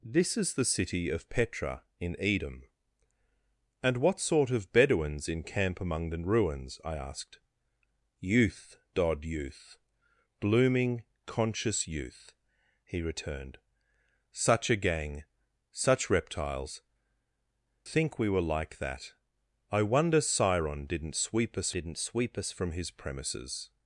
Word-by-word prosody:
"This 170 +10 +2
is 190 -6 0
the 130 - +2
city 90 -4 +1
of - - -5
Petra - - -2
in 85 -1 -5
Edom." 95 -10 -1 1.2
"And 130 -1 +3
what 175 +8 +3
sort 150 -8 +3
of 115 -8 -2
Bedouins 75 -2 +5
encamp 90 +3 -2
among 85 -3 -3
the 85 - -5
ruins?" 85 - 0
I 80 0 -5
asked. 70 -2 -10 0.8
"Youth, 105 +3 +2 0.2
Dodd, 80 -2 +1
youth; 80 -4 -8 0.6
blooming, 120 +1 +3 0.2
conscious 110 -2 0
youth," 70 -7 -9 0.5
he 85 - -5
returned. 70 -5 -7 0.7
"Such 115 0 +3
a - - +7
gang, 75 -7 -2 0.5
such - - +3
reptiles! 65 -2 -2 1.0
think 155 -3 0
we 110 -3 +1
were 95 -3 +2
like 80 0 -3
that! - - -7 0.6
I 105 +1 +3
wonder 150 +8 +5
Siron 80 - +2
didn't 80 -2 -5
sweep 115 -1 0
us 95 - 0
didn't 85 -5 -6
sweep 120 -1 -2
us 100 - -2
from 90 -3 -4
his 85 0 -5
premises." 65 -2 -6
90 Hz, 125 wpm, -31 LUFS, 80-115 Hz, 1.2 s, a